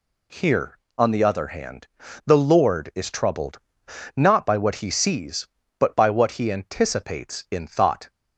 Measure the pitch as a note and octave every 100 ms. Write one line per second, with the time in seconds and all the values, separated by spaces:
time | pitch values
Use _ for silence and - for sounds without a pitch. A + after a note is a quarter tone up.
0 | _ _ _ - F3+ G#2+ B1+ _ _ -
1 | A#2 G#2+ G#2 F2 C#2+ E2+ C2 B1+ - _
2 | - - - D3 C#3 E3+ B2 E2+ C#2+ -
3 | - - G#2+ E2+ C#2+ - _ _ - -
4 | - - E3 G#3 - G#2 G#2 - G2+ -
5 | G3+ C#3+ D2 - - _ _ _ - -
6 | G#2+ G#2+ A#2 - A2+ G2 - - A3+ -
7 | - D2+ A#1+ - - F#2 D#2 - F#2 A1+
8 | - _ _